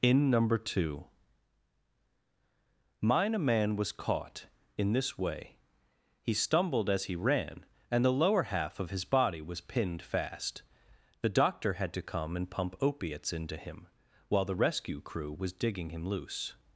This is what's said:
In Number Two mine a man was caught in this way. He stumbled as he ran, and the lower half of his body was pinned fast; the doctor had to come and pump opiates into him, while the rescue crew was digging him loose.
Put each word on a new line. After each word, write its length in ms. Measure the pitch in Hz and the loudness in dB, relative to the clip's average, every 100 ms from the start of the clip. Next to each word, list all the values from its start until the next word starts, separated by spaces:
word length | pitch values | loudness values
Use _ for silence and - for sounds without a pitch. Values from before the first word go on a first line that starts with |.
In 300 | 123 131 143 | 6 6 6
Number 260 | 120 113 110 | 4 4 2
Two 480 | - - 82 73 90 _ _ _ _ _ _ _ _ _ _ _ _ _ _ _ _ _ _ _ | 0 0 0 -4 -12 _ _ _ _ _ _ _ _ _ _ _ _ _ _ _ _ _ _ _
mine 340 | 110 139 208 | 2 4 2
a 40 | 220 | 2
man 360 | 139 113 107 | 2 4 2
was 160 | 104 104 | 0 -2
caught 560 | - - 82 - - - _ _ | -2 0 0 -2 -16 -18 _ _
in 180 | - 101 | -2 2
this 220 | 117 131 | 2 -2
way. 440 | - 90 76 - - _ _ _ _ _ _ | -2 -2 -2 -10 -20 _ _ _ _ _ _
He 100 | - | -4
stumbled 560 | 104 - 160 185 131 101 | -2 2 2 2 0 2
as 160 | 98 | 0
he 120 | - 87 | 0 0
ran, 480 | 107 139 78 78 - _ _ | 2 2 -2 -10 -18 _ _
and 140 | 120 | 2
the 80 | 127 | 4
lower 300 | 131 175 208 | 4 2 2
half 360 | 123 92 78 - | 0 -2 -2 -4
of 120 | 87 | -4
his 120 | 95 | -4
body 380 | - 131 120 82 | 2 2 2 -2
was 180 | 78 87 | -8 -10
pinned 400 | - 127 95 85 | -4 -2 -2 -4
fast; 640 | - 92 76 - - - - _ - - _ _ | -2 -4 -4 -8 -10 -10 -20 _ -20 -20 _ _
the 80 | 113 | 2
doctor 440 | 98 156 180 104 | 4 2 2 -4
had 200 | 90 92 | -2 -4
to 60 | - | -4
come 360 | - 85 78 87 | -4 -4 -2 -4
and 120 | 90 | -4
pump 280 | - 87 - | -2 -4 0
opiates 520 | 139 139 82 73 - | -2 0 -6 -4 -6
into 240 | 82 80 80 | -4 -4 -8
him, 320 | - 78 92 _ _ _ _ | -8 -12 -16 _ _ _ _
while 160 | 101 | 2
the 100 | 95 | 2
rescue 460 | 92 131 - - 76 | 2 2 0 -6 -8
crew 320 | - 85 76 | -6 -6 -6
was 200 | 78 92 | -4 -6
digging 380 | - 117 95 82 | -2 -2 -2 -6
him 180 | 82 87 | -4 -4
loose. 500 | 98 71 - - - _ | -4 -6 -8 -10 -12 _